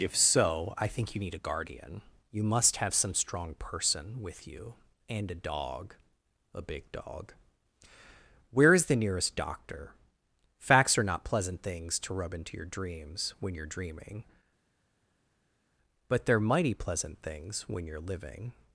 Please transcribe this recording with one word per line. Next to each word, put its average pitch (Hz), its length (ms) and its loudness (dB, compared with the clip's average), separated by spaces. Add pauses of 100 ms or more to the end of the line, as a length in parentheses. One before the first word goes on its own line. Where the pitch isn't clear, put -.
If 92 160 -2
so, 87 600 4
I 107 80 2
think - 260 -2
you 101 80 -4
need 95 140 -4
a - 140 -8
guardian. 80 520 -8 (300)
You 107 120 -2
must 110 360 4
have 101 160 0
some 98 180 0
strong 85 460 -4
person 87 640 -2
with - 260 -10
you, 113 280 -14 (340)
and 104 200 -4
a 87 40 -6
dog, 76 600 -6 (600)
a 87 80 -8
big 76 280 -8
dog. - 440 -12 (1160)
Where 143 220 8
is 180 140 6
the 139 100 4
nearest 98 400 0
doctor? 76 560 -8 (640)
Facts - 400 8
are 117 80 4
not 90 180 0
pleasant 92 400 -2
things 85 380 -4
to - 140 -8
rub 90 180 -4
into 85 240 -8
your 87 80 -8
dreams 85 760 -8
when 95 140 -4
you're 78 120 -8
dreaming, 90 580 -8 (1800)
but 123 180 2
they're 117 120 6
mighty 120 360 4
pleasant - 480 -4
things 80 400 -8
when 90 260 -6
you're 78 120 -8
living." 87 520 -8 (220)